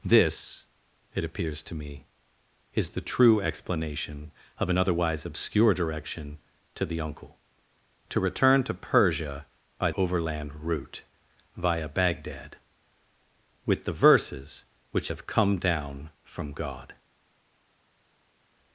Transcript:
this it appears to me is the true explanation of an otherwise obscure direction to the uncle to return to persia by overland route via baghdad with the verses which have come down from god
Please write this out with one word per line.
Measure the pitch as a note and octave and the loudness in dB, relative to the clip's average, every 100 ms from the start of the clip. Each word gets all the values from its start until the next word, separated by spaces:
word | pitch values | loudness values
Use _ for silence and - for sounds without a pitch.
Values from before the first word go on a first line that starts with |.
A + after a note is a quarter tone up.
this | F2+ A2+ E2 - - - - _ _ _ _ | 6 6 6 0 -6 -10 -16 _ _ _ _
it | - | -6
appears | E2 - E2 D2+ | -4 -4 -4 -6
to | - | -8
me | E2 D2 C#2+ - _ _ _ _ _ _ | -8 -8 -12 -16 _ _ _ _ _ _
is | - F2+ | -2 -2
the | - - | -4 -4
true | - A#2+ G#2+ | 4 6 6
explanation | F2 - - E2+ D#2+ D2 - D2+ D2 _ - - | 0 -4 -4 -4 -2 -6 -8 -10 -12 _ -20 -4
of | F2+ | 0
an | F2+ | 2
otherwise | F#2 E2+ E2+ D#2 E2+ | 2 2 0 -2 -4
obscure | D#2 - G#2 A2+ | -2 0 4 4
direction | F2+ E2 D#2 - - D2 D2 _ _ _ | 4 -2 -4 -8 -10 -10 -12 _ _ _
to | - | -6
the | E2 E2 | -4 -2
uncle | D#2 D2+ - _ _ _ _ _ _ _ _ | -4 -8 -16 _ _ _ _ _ _ _ _
to | A2 | 0
return | F#2 - C3 C3+ | 0 4 4 4
to | B2 | 2
persia | F2+ - B2+ G2 D#2 D2+ C#2+ - _ _ _ | -6 0 2 4 0 -6 -8 -12 _ _ _
by | F2 D#2+ | -2 0
overland | F#2 F2 E2 D#2 D2 | 0 0 -2 -4 -6
route | D2+ D#2+ D#2+ C2 - - _ _ _ _ - | -6 -2 -2 -4 -16 -18 _ _ _ _ -2
via | F2 E2 D#2 | 0 0 -2
baghdad | F#2+ F2+ D#2 D2 C#2 D2 - _ _ _ _ _ _ _ _ _ _ | 0 2 0 -8 -12 -14 -20 _ _ _ _ _ _ _ _ _ _
with | - F#2+ | 0 0
the | - | 0
verses | D#2+ C#3+ C3 - C2+ C#2 - - _ _ | 6 6 6 4 -8 -10 -14 -16 _ _
which | F#2+ - | -4 -2
have | D#2+ - | -8 0
come | - G2+ F#2+ | 2 4 2
down | F2+ D#2+ D2 C#2 D2 _ | 0 0 -4 -8 -12 _
from | - - D2 | -14 -8 -8
god | C#2+ D2+ C2 C2+ - _ _ _ _ _ _ _ _ _ _ _ _ _ _ _ _ _ | -6 -6 -8 -14 -20 _ _ _ _ _ _ _ _ _ _ _ _ _ _ _ _ _